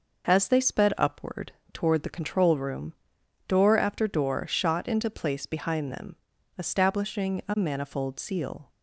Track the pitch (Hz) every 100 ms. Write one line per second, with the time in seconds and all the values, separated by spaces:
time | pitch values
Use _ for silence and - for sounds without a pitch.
0 | _ _ - 190 - 254 - - 208 -
1 | 147 - - - - _ _ - 165 160
2 | 151 - 151 190 180 147 135 135 151 -
3 | _ _ _ _ - 185 202 214 202 -
4 | 214 165 135 131 156 - 170 165 - 214
5 | 214 - 156 139 - 156 - 160 143 -
6 | - - _ _ _ - - - 190 202
7 | 202 - 190 190 - 208 170 139 143 139
8 | 135 135 - 190 131 - 147 _